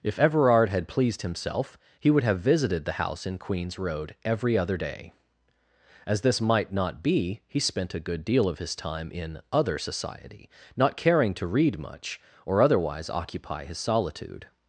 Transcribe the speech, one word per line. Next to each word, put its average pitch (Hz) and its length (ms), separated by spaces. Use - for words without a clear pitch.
If 107 140
Everard 127 520
had 92 180
pleased 123 360
himself - 540
he 147 120
would 147 120
have 104 160
visited 95 460
the - 140
house 82 260
in 92 140
Queen's 90 400
Road 78 340
every 117 320
other 92 220
day. 71 380
As 104 180
this 127 180
might 110 320
not 92 280
be, 117 460
he 143 140
spent - 340
a 82 60
good 82 240
deal 113 240
of 76 100
his 82 160
time 80 380
in 80 260
other 135 260
society, - 680
not 131 220
caring 151 380
to - 120
read 110 320
much, - 400
or 98 160
otherwise 85 480
occupy 80 540
his 80 160
solitude. 92 680